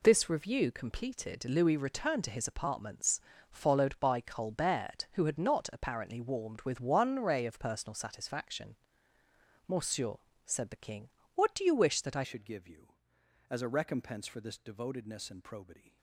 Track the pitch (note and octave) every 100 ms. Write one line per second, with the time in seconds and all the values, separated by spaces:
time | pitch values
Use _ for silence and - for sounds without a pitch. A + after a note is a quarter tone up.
0 | A3 G#3+ - D#3+ F#3+ C4+ C#3+ - A#2+ -
1 | B3+ B3 - - A#2+ C#3+ E3+ D3+ C3+ -
2 | D4 D4+ C#3 B2+ - - D#3+ - G#2+ -
3 | - - - - - - D#3 C#3 C3+ -
4 | C3+ B2 - - A2 A2 E3+ D3 G2+ -
5 | - - D#3 D3+ G3+ C#4 - - - A#2
6 | G#2 A#2 A#2+ B2+ A2 A2 C3+ B2 B2 E3
7 | B3+ C4+ G#3+ C3+ A#2 - B2 G#2+ - G2+
8 | A2+ - - D3 - - G2+ - _ _
9 | _ _ _ _ _ _ - F3+ - -
10 | A#2 - _ _ - - A2+ - - G#2
11 | A2+ _ _ - G#4+ - F#4+ C#4+ F3+ -
12 | C#3 C#3 C3 A#2 G#2+ G#2 E2+ D#2 - _
13 | _ _ _ _ _ B2 B2 C3+ D#3 C3+
14 | - G#2+ - A#2 G#2+ - - G2+ B2 C3
15 | G#2+ G#2+ - F#2+ - G#2+ F2+ D#2 _ _